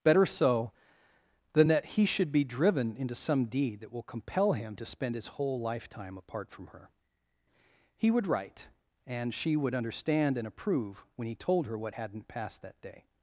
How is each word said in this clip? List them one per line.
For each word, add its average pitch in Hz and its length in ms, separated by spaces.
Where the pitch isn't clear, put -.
Better 175 220
so 123 460
than 156 140
that 156 180
he 214 200
should 156 260
be 143 120
driven 127 520
into 123 180
some 135 320
deed 117 340
that 104 120
will 117 100
compel 190 500
him 110 240
to 117 100
spend 120 280
his 117 140
whole 135 320
lifetime 113 560
apart 98 340
from 87 180
her. - 220
He 220 140
would 226 160
write, 101 420
and 120 280
she 156 220
would 135 180
understand 131 640
and 113 80
approve 110 580
when 117 120
he 113 60
told 175 320
her 110 100
what 107 180
hadn't 107 340
passed - 340
that - 180
day. - 240